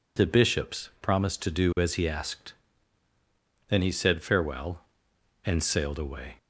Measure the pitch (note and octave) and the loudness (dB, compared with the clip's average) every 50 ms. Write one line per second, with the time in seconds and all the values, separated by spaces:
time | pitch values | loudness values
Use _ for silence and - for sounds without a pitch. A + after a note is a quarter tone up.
0 | _ _ _ - G2+ D#2+ - A#2+ A#2+ - - - D2+ - - - - - _ _ | _ _ _ 0 2 4 6 4 6 6 2 -2 -4 -6 -10 -12 -12 -14 _ _
1 | - - G2 F#2+ G2 G2 - - - F#2+ D#2 F2+ F#2 F2+ E2+ F2+ F2 E2+ - - | 0 0 2 2 2 0 -2 -2 -4 -4 0 2 2 2 4 2 0 0 0 -2
2 | F2 D#2+ D2+ D2+ D#2+ - - - _ - - _ _ _ _ _ _ _ _ _ | -2 -2 -2 -4 -8 -10 -10 -12 _ -20 -20 _ _ _ _ _ _ _ _ _
3 | _ _ _ _ _ _ _ _ _ _ _ _ _ _ G#2+ G2 F2+ F#2 F2+ - | _ _ _ _ _ _ _ _ _ _ _ _ _ _ 2 2 2 2 -2 2
4 | - F#2+ F2 E2 - - G#2 F#2 E2 D2 C2+ C2 D2 E2+ F2 - _ _ _ _ | 2 2 2 2 0 0 0 0 0 -2 -6 -8 -8 -8 -10 -10 _ _ _ _
5 | _ _ _ _ _ _ _ _ _ - E2+ E2 - - - F2 D2 C#2+ C#2+ D#2+ | _ _ _ _ _ _ _ _ _ 0 0 0 0 0 -2 -2 -2 -2 -4 -6
6 | D2+ C2+ C2+ C2+ C2 C2 - - _ | -6 -8 -8 -10 -12 -14 -16 -18 _